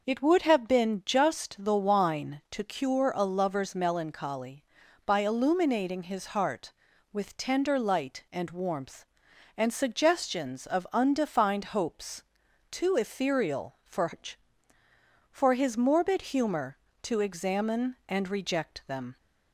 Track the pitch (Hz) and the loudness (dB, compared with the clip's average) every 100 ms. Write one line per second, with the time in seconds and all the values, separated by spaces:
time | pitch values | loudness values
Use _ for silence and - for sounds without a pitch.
0 | - 262 285 370 311 311 226 254 226 208 | -2 0 4 4 6 4 6 4 4 -2
1 | - 262 302 320 - - 202 208 190 202 | 0 4 4 2 -10 -6 0 2 4 4
2 | 175 156 139 147 _ - 202 - 269 262 | 4 0 -6 -12 _ -10 -10 -4 0 2
3 | 269 - 196 190 196 202 196 185 175 175 | 0 0 0 2 0 0 -4 -2 -2 -2
4 | 160 - 143 139 127 139 _ _ - _ | -6 -8 -8 -8 -10 -16 _ _ -20 _
5 | - 202 208 233 269 349 320 226 185 185 | 2 2 2 2 2 4 2 2 -2 -6
6 | 170 190 - 214 175 120 - _ _ _ | -6 -10 -4 -2 -2 -2 -14 _ _ _
7 | _ 208 196 - - 269 277 277 214 180 | _ -8 -8 -8 -2 0 2 0 2 0
8 | 135 - _ 180 175 170 185 151 - - | -2 -12 _ -6 -6 -4 -4 -4 -8 -18
9 | - _ _ - - - 226 - 269 - | -20 _ _ -20 -20 -2 -2 0 -4 2
10 | 311 339 - 180 131 131 - 185 180 226 | 2 2 -4 -6 -6 -10 -4 -4 0 2
11 | 269 285 294 - 208 202 202 208 160 _ | 2 2 2 2 2 2 -2 -2 -2 _
12 | - - _ _ _ _ _ - 359 330 | -14 -14 _ _ _ _ _ -2 0 0
13 | 208 - 262 269 180 135 98 _ _ - | -2 -2 0 0 0 -2 -6 _ _ -2
14 | 170 - - - _ _ _ _ _ _ | -2 -4 -16 -18 _ _ _ _ _ _
15 | _ _ _ - 262 247 269 220 247 311 | _ _ _ 2 2 4 0 2 2 4
16 | 349 381 - 269 226 165 131 - _ _ | 2 -2 -2 -2 0 -2 -6 -12 _ _
17 | - 226 202 170 190 196 220 226 254 254 | -4 -2 -2 -2 -2 -2 -2 -2 -4 -6
18 | - 190 185 202 180 185 - - - 135 | -6 -4 -2 -4 -2 -4 -4 -14 -10 -8
19 | 123 131 _ _ _ | -10 -14 _ _ _